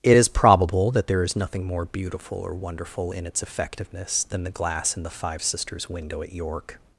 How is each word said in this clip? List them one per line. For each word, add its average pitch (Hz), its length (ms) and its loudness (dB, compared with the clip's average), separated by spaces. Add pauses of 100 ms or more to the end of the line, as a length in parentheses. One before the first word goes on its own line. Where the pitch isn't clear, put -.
It 123 140 10
is 120 140 8
probable 95 640 6
that 113 160 0
there 92 160 2
is 85 100 -2
nothing 95 320 -4
more 87 180 -4
beautiful 95 540 -6
or 90 160 -6
wonderful 90 560 -6
in 90 160 -6
its - 180 -4
effectiveness - 840 -6
than 90 160 -4
the 90 60 -4
glass 82 440 -2
in 85 100 -6
the 82 60 -6
Five 80 320 -6
Sisters - 480 -6
window 80 320 -8
at 82 120 -10
York. 80 480 -8 (180)